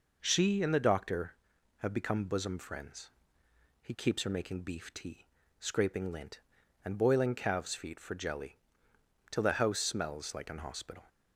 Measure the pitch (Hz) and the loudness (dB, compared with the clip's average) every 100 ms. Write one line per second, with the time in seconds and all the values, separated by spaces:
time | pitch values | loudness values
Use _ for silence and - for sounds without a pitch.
0 | _ _ - - 196 202 160 156 123 95 | _ _ 0 4 4 4 4 6 6 6
1 | - 87 85 _ _ _ _ _ 104 104 | 2 -2 -2 _ _ _ _ _ -2 -2
2 | - 107 95 101 98 90 - 73 71 - | 0 0 2 -2 -2 -6 -8 -10 -10 -16
3 | - _ _ _ _ _ _ _ - 117 | -18 _ _ _ _ _ _ _ -12 0
4 | 123 - - 95 - 92 87 82 - - | 0 2 0 -2 -2 -6 -6 -8 -10 -12
5 | 87 - _ _ _ _ - - 98 98 | -12 -14 _ _ _ _ -2 2 2 2
6 | 92 80 67 - _ _ _ _ 101 104 | -4 -6 -10 -16 _ _ _ _ -8 2
7 | 117 131 127 123 107 92 - - 82 82 | 4 6 2 0 0 0 -2 -8 -8 -12
8 | - 90 90 71 69 - _ _ _ _ | -10 -4 -4 -4 -8 -14 _ _ _ _
9 | _ _ _ - 107 - 113 101 - 104 | _ _ _ 2 2 4 2 2 -2 0
10 | 78 73 - 78 73 80 76 - - - | -2 -4 -8 -8 -8 -8 -8 -8 -12 -16
11 | - _ _ | -20 _ _